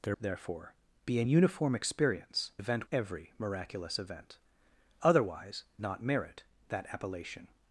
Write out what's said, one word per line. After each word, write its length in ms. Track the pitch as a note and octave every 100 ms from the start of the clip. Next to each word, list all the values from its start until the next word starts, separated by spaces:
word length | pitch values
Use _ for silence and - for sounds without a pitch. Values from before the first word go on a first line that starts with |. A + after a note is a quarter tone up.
There 120 | - G2+
therefore, 540 | G#2+ F2+ - E2 - _ _ _ -
be 140 | A#2+
an 80 | A#2+
uniform 480 | D#3 F3+ - D3
experience 760 | B2 - - D3 F2 - - - -
event 340 | G2+ A#2 -
every 420 | C3+ G#2 E2 E2+ -
miraculous 600 | G#2+ G2 F2 G2+ E2+ -
event, 400 | F#2 E2+ - - _ _ _ _ _ _
otherwise 600 | D#3+ E3 G2+ D#2+ G2 - - -
not 220 | G#2 F#2
merit 420 | A#2+ C#3 E2+ - - _ _
that 180 | G2+ -
appellation. 640 | - G2 F2+ - - - _ _